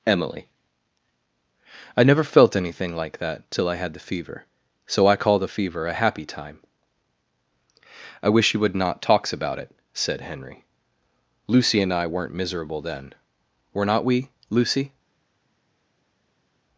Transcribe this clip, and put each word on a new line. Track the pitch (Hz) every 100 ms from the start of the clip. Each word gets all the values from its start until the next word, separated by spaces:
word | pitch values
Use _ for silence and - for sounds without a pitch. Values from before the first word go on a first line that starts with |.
| -
Emily. | 95 71 60 - _ _ _ _ _ _ _ _ _ _ _ _ - -
"I | -
never | 127 143
felt | 147 147 117
anything | 101 90 78 92
like | 82 80 -
that | 82 78 _
till | - 90
I |
had | 87 90
the | 80
fever, | - 92 78 - _ _ _ _ -
so | - 98
I |
call | 101 110 101
the | 95
fever | - 92 82 82
a |
happy | 85 113 -
time." | 76 - 73 76 _ _ _ _ _ _ _ _ _ _ _ _ _ - - -
"I | 101
wish | 110 107
you | 107
would | 104
not | 92 90 -
talks | - 104 -
about | 73 73 67
it," | 65 _ _
said | - - 71
Henry; | - 76 65 - _ _ _ _ _ _ _ _ -
"Lucy | 123 123 104
and | 95
I | 87 87
weren't | 90 82
miserable | 85 92 87 78 78
then; | 82 71 67 - _ _ _ _ _
were | 101
not | 101 107
we, | 110 123 135 _ _
Lucy?" | 113 120 139 139 _ _ _ _ _ _ _ _ _ _ _ _ _ _ _ _ _ _